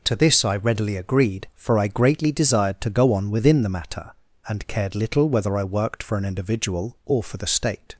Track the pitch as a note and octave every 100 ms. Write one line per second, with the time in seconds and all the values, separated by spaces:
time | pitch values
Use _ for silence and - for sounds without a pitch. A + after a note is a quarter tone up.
0 | - A2+ D#3+ - G#2+ G2+ A2 A2 G#2 G2
1 | F#2 C3 A#2 F#2+ - _ - A2 G#2 G#2+
2 | B2 D3+ D3+ C#3+ D3 A#2 G2 G2 A#2 G2+
3 | C3 G2+ G2+ A2 B2 D#3 G#2 F#2 - -
4 | - - _ _ - G#2 - - G2 G2+
5 | A2 D3 D3+ A#2+ G2 G2+ F#2+ G2+ A2 -
6 | - G#2 G2 F#2 F#2+ A2 - F2+ G#2 -
7 | - C3 - - F2+ - A#2+ G2 _